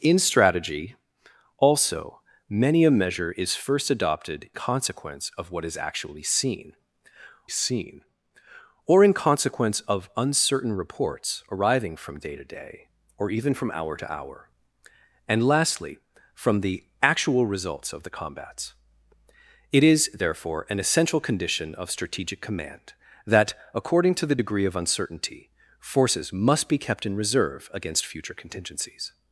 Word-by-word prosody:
In 165 +4 +6
Strategy 90 - +3 0.6
also 145 +1 +3 0.3
many 135 +11 +4
a 160 - +7
measure 90 -5 0
is 90 0 -1
first 140 +1 -1
adopted 75 - -3
consequence 120 - -4
of 85 +1 -10
what 85 -1 -7
is 80 - -7
actually 75 +1 -7
seen - - 0 0.7
seen, - - -3 0.8
or 180 +4 +8
in 200 -1 +9
consequence 135 - +1
of 100 -1 -2
uncertain 135 -1 +2
reports 90 -3 -4
arriving 100 -1 0
from 75 -1 -14
day 70 - -10
to - - -15
day, - - -16 0.3
or 100 0 -3
even 135 +6 0
from 125 -3 -5
hour 80 -1 -6
to - - -10
hour, - - -11 0.8
and 115 +3 +2
lastly, 150 +2 +2 0.3
from 105 - 0
the 95 -1 -4 0.2
actual 125 -2 +4
results 95 -7 -5
of - - -13
the - - -13
combats - - -10 1.0
it 140 +2 +7
is, 155 -1 +7
therefore, 80 0 -4
an 100 -1 -2
essential 160 - +3
condition 85 -9 -3
of - - -9
strategic - - -6
command - - -9 0.3
that, - - +5 0.2
according 180 +1 +2
to 170 - -1
the 145 -5 +1
degree 105 -4 -1
of 95 -1 -2
uncertainty, 85 -1 -3 0.3
forces 130 -7 +1
must 120 +11 +2
be 150 - +2
kept 120 -6 -4
in 100 -2 -4
reserve 105 0 0
against - - -1
future - - -11
contingencies. - - -9
115 Hz, 135 wpm, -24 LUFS, 90-145 Hz, 1.0 s, in